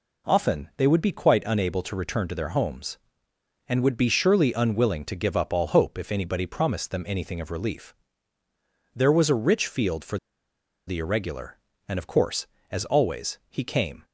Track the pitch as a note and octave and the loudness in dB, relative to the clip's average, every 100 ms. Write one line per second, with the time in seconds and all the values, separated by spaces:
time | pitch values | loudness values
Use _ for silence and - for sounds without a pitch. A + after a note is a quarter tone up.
0 | _ _ - - - D#2 C#2+ - C3+ E3 | _ _ 2 2 2 -2 -6 0 4 4
1 | G3+ - D#3+ A2+ G#2+ G#2+ F#2 F2+ - F#2+ | 2 2 4 4 2 0 0 -2 -4 -6
2 | F2 A#2 F2+ E2 D#2 A2 F#2+ C2+ - - | -4 -4 -4 -4 -2 -2 -2 -4 -12 -14
3 | _ _ _ _ _ _ - B2 C3 A#2+ | _ _ _ _ _ _ -2 2 2 2
4 | B2 - F#3 G3+ C#3 A2+ A#2 G#2 A#2+ D#2+ | 0 2 2 4 2 2 0 2 2 0
5 | - F#2 G2+ F2 E2 F2 E2 F3 G#2 - | -6 -2 0 0 0 0 2 2 2 -4
6 | E2+ G2+ F2 F2+ F2+ - D#3+ F#2 - F#2 | -4 -4 -2 -4 -4 -2 -2 -2 -4 -6
7 | E2+ F#2+ E2 E2+ D#2 E2 G#2+ - - _ | -4 -6 -4 -8 -6 -4 -4 -6 -14 _
8 | _ _ _ _ _ _ _ _ _ A#2 | _ _ _ _ _ _ _ _ _ 0
9 | C3 D#3+ D3+ A#2+ A#2+ - - - G2+ D#2+ | 4 4 4 2 2 0 -2 -2 -2 -2
10 | - G2+ _ _ _ _ _ _ - F2 | -4 -8 _ _ _ _ _ _ -8 -6
11 | D#2+ A2 F2+ C2+ A#1+ - _ _ - F#2 | -2 -2 -4 -8 -12 -16 _ _ -6 -6
12 | - - G2 - - _ _ F#2+ - C#3+ | 0 2 2 -2 -10 _ _ -8 0 2
13 | G#2 B1+ - - _ - B2+ C#3 E2+ B1 | 2 -2 -8 -12 _ -8 -4 -2 -2 -8
14 | _ | _